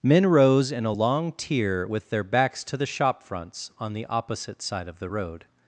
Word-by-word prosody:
Men 160 +9 +7
rose 135 -5 +6
in 120 -6 -4
a - - +1
long 130 +10 0
tier 100 - -1
with 110 +4 -5
their 105 -2 -1
backs 125 +7 +1
to - - -6
the 140 - -1
shop 135 -2 -1
fronts 90 -2 -9
on 110 -1 -7
the 110 +2 -6
opposite 115 0 -5
side 95 -4 -5
of 85 -1 -15
the 95 - -8
road. 90 -4 -7
115 Hz, 210 wpm, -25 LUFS, 100-135 Hz, -, Men